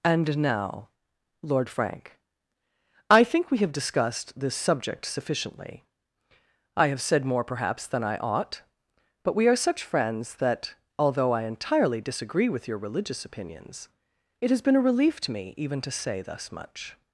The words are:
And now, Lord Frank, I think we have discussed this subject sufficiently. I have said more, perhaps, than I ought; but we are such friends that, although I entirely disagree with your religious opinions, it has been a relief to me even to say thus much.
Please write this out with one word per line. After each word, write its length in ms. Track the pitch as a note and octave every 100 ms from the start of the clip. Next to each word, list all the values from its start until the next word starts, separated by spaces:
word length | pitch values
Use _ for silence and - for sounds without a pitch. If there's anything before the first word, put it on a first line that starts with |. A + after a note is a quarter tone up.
And 360 | E3+ E3 D#3 D3
now, 500 | D3 A2 G2 - A2 _ _ _ _ _
Lord 260 | D#3+ C3+ B2
Frank, 480 | - G#2+ - - _ _ _ _ _ _ _ _ _ _
I 140 | A3
think 280 | A#3 E4 -
we 80 | A#3+
have 120 | G3
discussed 680 | C#3+ - C#3+ A#2 - - -
this 160 | C3+
subject 500 | - - D3 - -
sufficiently. 800 | - - - C#3+ - - - - _ _ _ _ _ _ _ _ _
I 120 | - D3+
have 140 | C3+
said 220 | - D3+
more, 200 | C3+ B2
perhaps, 420 | A#2+ B2 G#2 A#2+
than 180 | - B2+
I 140 | G#2+ G#2+
ought; 460 | A#2 A2 - - _ _ _ _ _ _
but 140 | -
we 120 | - A#3
are 80 |
such 280 | A#3+ - E4
friends 520 | - D3+ A2+ A2+ A#2
that, 380 | - B2+ A2+ - - _ -
although 360 | D3 C3+ B2+
I 100 | A#2
entirely 580 | A2+ A2+ - D#4 F3+ A#2
disagree 480 | A#2+ - A2 E3 A#3+
with 180 | C3+ -
your 120 | G#2+
religious 460 | G#2 C#3+ G#3 -
opinions, 640 | - - F2 E2 - - - _ _ _ _ _
it 100 | A#3+
has 120 | B3+
been 140 | C#4 C4+
a 60 |
relief 380 | B3+ B3 D4+ -
to 100 | -
me 220 | G#2+ F#2+ -
even 240 | D3 C#3
to 100 | C3+
say 300 | - - G2
thus 280 | F2 D#2+ -
much. 460 | E2 - - - - _